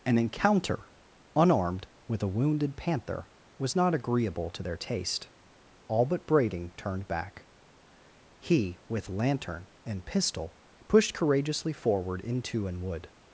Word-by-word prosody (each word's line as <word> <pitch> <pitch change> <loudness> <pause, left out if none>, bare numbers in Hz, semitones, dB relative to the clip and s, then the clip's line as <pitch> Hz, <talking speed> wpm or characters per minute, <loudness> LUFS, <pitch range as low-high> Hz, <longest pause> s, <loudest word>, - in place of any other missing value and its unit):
An 125 -2 +5
encounter, 175 - +2 0.5
unarmed, 100 - +4 0.2
with 115 -4 -3
a - - +2
wounded 140 +7 +1
panther 160 -10 -4 0.3
was 135 -1 -2
not 180 -1 +4
agreeable 120 - 0
to 95 - -9
their 85 -2 -5
taste; - - -3 0.6
all 115 +2 +4
but 180 +5 -2
Brading 105 - +2
turned 100 -1 -5
back. - - -6 0.9
He, 90 -2 +2
with 110 -3 -4
lantern 95 - -2 0.2
and 95 -5 -7
pistol, 195 -1 0 0.3
pushed 215 0 +7
courageously 150 0 +1
forward 95 -6 -1
into 115 -3 -3
an 90 0 -6
wood. 90 -4 -7
115 Hz, 130 wpm, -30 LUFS, 95-150 Hz, 0.9 s, pushed